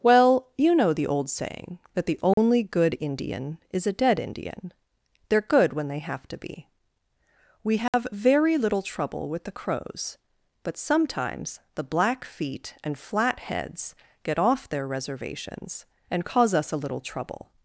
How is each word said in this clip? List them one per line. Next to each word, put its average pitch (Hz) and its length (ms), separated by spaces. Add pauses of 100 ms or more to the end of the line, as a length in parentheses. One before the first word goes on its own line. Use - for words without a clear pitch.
"Well, 254 540
you 320 160
know 220 200
the 151 120
old 143 240
saying - 480 (160)
that 175 140
'the 165 160
only 220 420
good 170 380
Indian 139 560 (120)
is 185 160
a 202 60
dead 240 260
Indian.' - 540 (560)
They're 214 140
good 214 320
when 147 140
they 143 100
have 147 300
to - 100
be. - 320 (920)
We 220 140
have 233 360
very 285 460
little 202 240
trouble 147 480
with 165 160
the 196 100
Crows, - 640 (460)
but 165 120
sometimes - 840 (140)
the 143 80
Black 196 420
feet - 580
and 147 160
Flat 226 400
Heads - 560 (260)
get 151 160
off 233 300
their 139 180
reservations - 1000 (240)
and 175 160
cause 233 280
us 156 200
a 151 40
little 135 220
trouble." - 540 (100)